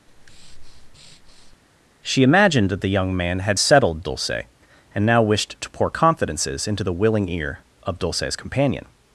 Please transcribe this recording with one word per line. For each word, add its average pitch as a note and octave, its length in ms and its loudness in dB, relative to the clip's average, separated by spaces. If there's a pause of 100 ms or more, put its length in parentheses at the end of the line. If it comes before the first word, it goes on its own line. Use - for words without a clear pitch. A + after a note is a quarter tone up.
(2000)
She - 160 2
imagined D3 460 4
that F#2 140 -4
the G2 140 0
young F#2 200 0
man F2+ 240 -2
had G2 180 -2
settled G2 480 2
Dulce, B1+ 380 -6 (540)
and G#2 100 0
now A#2 160 6
wished G#2+ 400 0
to - 80 -10
pour F#2 220 -2
confidences D#2+ 760 -2
into G#2 160 -4
the F#2+ 80 -2
willing G2+ 380 0
ear D#2+ 300 -6 (240)
of F2+ 160 -6
Dulce's D#2 360 -4
companion. B2+ 520 -4 (280)